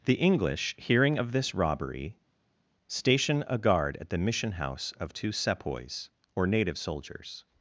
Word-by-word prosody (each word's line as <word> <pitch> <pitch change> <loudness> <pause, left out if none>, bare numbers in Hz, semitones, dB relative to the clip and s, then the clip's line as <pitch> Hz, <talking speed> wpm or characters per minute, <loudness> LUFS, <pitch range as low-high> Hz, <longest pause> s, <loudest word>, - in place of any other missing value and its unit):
The 130 - +5
English, 180 +3 +2
hearing 140 +4 +4
of 120 -1 -2
this 130 0 +1
robbery, 70 -3 -2 0.7
station 135 +3 +3
a 125 - 0
guard 85 -9 +3
at 80 - -13
the 90 - -2
Mission 115 +4 0
house 70 -7 -5
of - - -8
two 105 - -4
sepoys 65 -10 -3 0.3
or 95 - +2
native 110 +3 +1
soldiers. 75 -6 -8
105 Hz, 150 wpm, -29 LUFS, -, 0.7 s, The